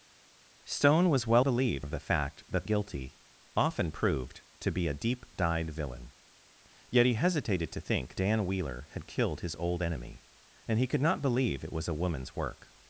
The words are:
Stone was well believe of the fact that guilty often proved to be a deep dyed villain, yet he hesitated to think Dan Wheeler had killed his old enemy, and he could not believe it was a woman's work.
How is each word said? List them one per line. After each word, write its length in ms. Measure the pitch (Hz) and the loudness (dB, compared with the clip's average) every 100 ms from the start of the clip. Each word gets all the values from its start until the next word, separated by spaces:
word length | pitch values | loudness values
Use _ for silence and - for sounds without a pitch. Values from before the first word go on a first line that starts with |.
| - - - _ - - | -20 -20 -20 _ -20 -20
Stone 460 | - - 143 160 180 | -12 2 4 6 4
was 160 | 139 110 | 2 4
well 180 | 117 | 4
believe 420 | 135 123 131 69 | 4 2 0 -2
of 100 | 71 | -2
the 100 | 76 | -6
fact 440 | - 82 71 - - | 0 0 0 -6 -4
that 160 | 92 | -2
guilty 540 | 95 104 104 69 65 - - - - | 0 0 0 -6 -8 -12 -20 -20 -4
often 360 | - 147 - 87 | 0 0 0 -2
proved 500 | - 107 71 64 - - - | 0 2 2 -2 -10 -20 -6
to 100 | 98 | -4
be 160 | 87 85 | 0 -2
a 80 | |
deep 320 | 71 113 127 - - | 0 -2 -2 -8 -2
dyed 320 | 85 82 82 | 0 0 -2
villain, 440 | 73 71 62 60 - - - - - - - - | -4 -6 -6 -14 -18 -20 -20 -20 -20 -20 -20 0
yet 160 | 120 | 4
he 80 | 123 | 4
hesitated 580 | 110 170 175 - 92 80 | 4 2 0 0 0 0
to 100 | - | -4
think 360 | - 101 62 | -2 -2 -2
Dan 300 | - 95 110 | -2 2 2
Wheeler 420 | 92 95 73 62 69 | 2 0 -2 -6 -8
had 160 | - - | -10 -6
killed 340 | - 107 76 | -2 -2 -2
his 140 | 85 | -6
old 260 | - 87 87 | -2 -2 0
enemy, 420 | 85 73 58 53 - - - - - | -2 -2 -6 -14 -20 -20 -20 -14 -2
and 120 | 110 | 0
he 80 | 127 | 0
could 140 | 139 | 2
not 220 | 151 160 | 2 2
believe 420 | 139 120 123 69 | 0 2 0 -2
it 80 | - | -4
was 160 | 80 78 | -4 -2
a 60 | |
woman's 400 | 78 90 73 65 - | 0 0 -2 -4 -4
work. 360 | 69 52 - - | -4 -6 -20 -20